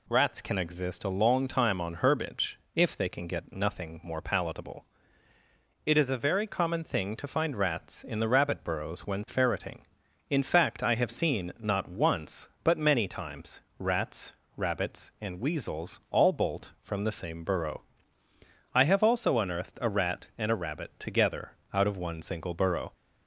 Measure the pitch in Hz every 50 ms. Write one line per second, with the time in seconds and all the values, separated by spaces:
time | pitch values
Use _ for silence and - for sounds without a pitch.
0 | _ - 117 123 143 - - - - - 107 95 90 82 85 87 92 92 90 -
1 | - 98 92 98 107 117 127 131 135 131 - 135 123 110 98 90 85 85 85 82
2 | - 131 147 127 - - - - - - - _ _ _ _ 160 175 175 - -
3 | - 90 - - 87 85 92 82 - - - 98 101 101 - - 87 80 82 80
4 | 82 87 80 80 - - 107 92 90 82 78 - 76 69 - - _ _ _ _
5 | _ _ _ _ _ _ _ _ _ _ _ _ _ _ _ _ _ - 156 151
6 | 143 123 160 156 - 143 175 196 220 208 - - 175 165 170 165 160 - - 113
7 | 95 98 110 - - 139 - 156 160 156 127 101 98 87 82 82 - - - -
8 | - - 117 107 113 110 123 135 143 - 110 - - - 82 76 76 78 82 -
9 | - 101 98 101 104 - - 131 127 123 107 - - - - - - _ _ _
10 | _ _ _ _ _ _ 143 139 135 - - 175 156 117 - - - 110 117 113
11 | 123 110 - - 170 165 131 101 87 87 - - 120 107 101 95 - 85 90 101
12 | 143 165 120 82 78 - - - - - _ _ _ 160 170 156 151 151 143 123
13 | 104 92 - - 85 76 71 71 - - - - _ _ _ _ 95 92 90 92
14 | 113 - - - - - - _ _ _ _ - 98 87 82 80 95 - - -
15 | - - _ _ 107 98 90 90 110 147 175 151 - - 80 78 85 90 - -
16 | _ _ - 110 143 185 165 127 98 80 76 - - - - _ _ - 104 98
17 | 104 110 101 - - 82 82 82 82 101 98 87 80 76 71 - _ _ _ _
18 | _ _ _ _ _ _ _ _ - _ _ _ _ _ _ 123 135 151 190 196
19 | 214 220 247 226 - 180 139 117 101 90 87 87 92 - _ - - 113 98 101
20 | 90 87 90 - - - _ - 110 107 113 95 85 78 76 76 82 - _ _
21 | - 110 98 113 110 95 - 76 - - - _ _ _ - 98 98 104 98 92
22 | 87 85 82 80 80 - 92 82 78 90 85 87 95 95 87 73 67 - - _
23 | _ _ _ _ _